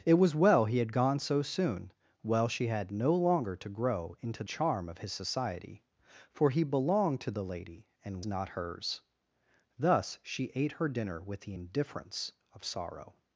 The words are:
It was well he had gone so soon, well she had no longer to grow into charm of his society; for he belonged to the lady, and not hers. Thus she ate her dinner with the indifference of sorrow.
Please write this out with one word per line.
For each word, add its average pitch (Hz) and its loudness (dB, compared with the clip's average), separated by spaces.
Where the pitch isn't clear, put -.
It 165 8
was 175 6
well 151 8
he 117 2
had 113 0
gone 131 4
so 143 0
soon, 101 -2
well 113 4
she 117 -2
had 104 -2
no 117 2
longer 175 2
to 104 -10
grow 101 -2
into 117 -6
charm 104 -2
of 85 -10
his 101 -8
society; - -6
for 143 4
he 156 2
belonged 147 2
to 120 -4
the 101 -4
lady, 90 -10
and 95 -6
not 95 -4
hers. 90 -6
Thus 131 2
she - -6
ate 143 -2
her 160 0
dinner 104 -4
with 98 -8
the 101 -10
indifference - -6
of - -20
sorrow. 85 -8